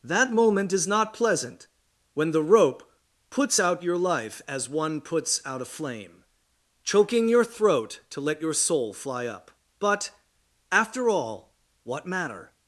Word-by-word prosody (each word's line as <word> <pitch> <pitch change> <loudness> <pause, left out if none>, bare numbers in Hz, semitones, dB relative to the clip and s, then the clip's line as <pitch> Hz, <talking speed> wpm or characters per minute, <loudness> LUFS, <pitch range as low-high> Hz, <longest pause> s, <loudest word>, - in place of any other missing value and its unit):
That 260 -2 +2
moment 205 -4 +3
is 190 -2 +2
not 215 +2 +1
pleasant 230 0 -1 0.5
when 155 +2 -1
the 160 -1 +2
rope 225 - +5 0.5
Puts 280 +2 +3
out 175 0 +1
your 175 0 -1
life 170 -12 -2
as 135 -2 -4
one 155 +1 -3
puts 160 +1 -1
out 130 -1 -7
a - - -8
flame, 110 - -11 0.6
Choking 220 +3 +3
your 240 0 +6
throat 215 - 0
to - - -9
let 155 +2 -3
your 160 -1 -2
soul 155 -8 +2
fly 125 +2 -7
up; 115 - -14 0.3
But, 205 0 0 0.6
after 230 +2 +2
all, 115 - -2 0.3
what 130 +8 -8
matter? 180 -4 -6
175 Hz, 150 wpm, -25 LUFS, 140-215 Hz, 0.6 s, your